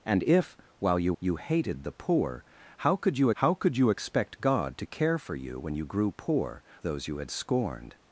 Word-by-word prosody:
And 100 -4 +2
if, 175 +2 +4 0.2
while 90 -3 +3
you 90 +1 +2
you 90 -2 -1
hated 160 - -1
the - - -6
poor, 60 -1 0 0.3
how - - +3
could - - 0
you 135 -3 +5
how 180 - +4
could 135 - +1
you 130 -3 +5
expect 105 - -1
God - - +1
to - - -6
care 160 +1 +1
for 145 - -7
you 65 -1 -8
when 75 +3 -5
you 80 +1 -4
grew 100 +7 0
poor, - - -2 0.2
those 70 -1 -4
you 75 -1 -5
had 75 - -8
scorned?" 110 - -2
95 Hz, 205 wpm, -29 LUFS, -, 0.3 s, you